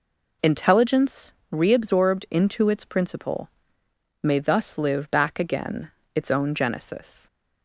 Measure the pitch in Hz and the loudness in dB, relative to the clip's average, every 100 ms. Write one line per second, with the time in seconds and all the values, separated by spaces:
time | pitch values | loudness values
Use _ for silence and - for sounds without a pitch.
0 | _ _ _ _ 160 147 - 196 240 262 | _ _ _ _ 0 2 4 4 4 2
1 | 269 - - _ _ 156 180 247 220 185 | 0 -2 -20 _ _ 0 2 2 2 2
2 | 185 190 - 165 196 - 208 214 - 190 | 2 0 -2 0 0 2 0 0 -4 -4
3 | 180 - - - - _ _ _ _ _ | -4 -6 -6 -8 -10 _ _ _ _ _
4 | _ _ 147 143 147 190 - - 147 139 | _ _ -2 0 2 0 -2 -4 -2 -2
5 | 151 147 143 - 175 - - - 160 _ | 0 0 0 -4 -4 -4 -6 -10 -12 _
6 | _ - - 135 143 151 127 - - - | _ -8 -2 -2 -2 -2 -2 -4 -10 -16
7 | - - _ _ _ _ | -16 -20 _ _ _ _